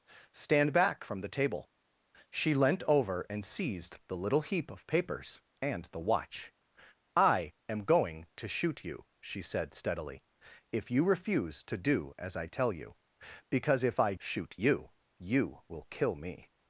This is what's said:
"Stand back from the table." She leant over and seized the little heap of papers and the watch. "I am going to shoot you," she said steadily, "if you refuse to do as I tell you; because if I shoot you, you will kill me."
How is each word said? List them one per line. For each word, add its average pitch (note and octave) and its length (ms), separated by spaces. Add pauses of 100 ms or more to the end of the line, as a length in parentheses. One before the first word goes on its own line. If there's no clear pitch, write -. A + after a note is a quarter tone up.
(320)
"Stand D3 400
back A2 300
from G2+ 180
the G2 80
table." C3+ 400 (640)
She - 240
leant C#3 320
over G2+ 420
and G#2 160
seized G#2 640
the F#2 100
little G#2+ 240
heap D#3+ 300
of - 160
papers - 560 (180)
and A2+ 300
the E2 80
watch. - 520 (640)
"I A#2 380 (160)
am G#2+ 140
going F#2 420 (120)
to A2 100
shoot - 360
you," D2 220 (140)
she - 240
said E2 320
steadily, D#2+ 480 (480)
"if A2 180
you C3 160
refuse F3 600
to A2 120
do F2+ 400
as F2+ 180
I E2+ 120
tell A#2+ 260
you; A#1+ 220 (560)
because C3+ 320
if B2 160
I G#2 180
shoot - 400
you, G2+ 320 (260)
you F2+ 520
will D#2+ 220
kill A2+ 260
me." D2 340 (200)